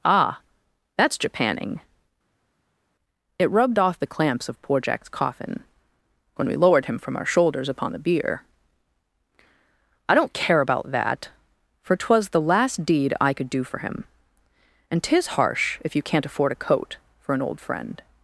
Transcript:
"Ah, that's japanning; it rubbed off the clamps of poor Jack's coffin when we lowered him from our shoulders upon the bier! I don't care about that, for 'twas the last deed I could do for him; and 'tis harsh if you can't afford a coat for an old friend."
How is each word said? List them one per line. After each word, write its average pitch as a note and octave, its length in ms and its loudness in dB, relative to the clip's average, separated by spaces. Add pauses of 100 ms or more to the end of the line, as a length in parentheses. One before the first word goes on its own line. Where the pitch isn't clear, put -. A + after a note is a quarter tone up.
"Ah, E3+ 380 2 (560)
that's C#4 180 2
japanning; - 640 -4 (1600)
it F#3 100 4
rubbed A3+ 300 4
off F#3 200 2
the - 140 -4
clamps C#3+ 340 0
of - 140 -12
poor C#3 180 0
Jack's - 300 -4
coffin - 540 -6 (720)
when C#3 120 -2
we A#2 80 -2
lowered E3+ 300 4
him A#2+ 140 -4
from C3 180 -8
our - 80 -6
shoulders C#3+ 420 2
upon - 260 -6
the E3 300 -2
bier! - 200 -4 (1600)
I D#3+ 60 4
don't D#4 200 4
care D#3+ 280 2
about C3 300 -2
that, A#2+ 380 -2 (520)
for F#3 160 0
'twas A3 320 2
the E3 120 2
last F3+ 440 0
deed C#3+ 340 2
I C#3 140 2
could C3 160 -6
do C3 140 -2
for - 160 -8
him; - 260 -8 (840)
and E3+ 120 -2
'tis - 340 0
harsh - 420 0
if - 160 -8
you D3 80 0
can't - 220 0
afford C#3 260 0
a B2 100 -8
coat - 360 0 (240)
for - 120 -4
an C3+ 80 0
old D3 200 -6
friend." - 420 -8 (220)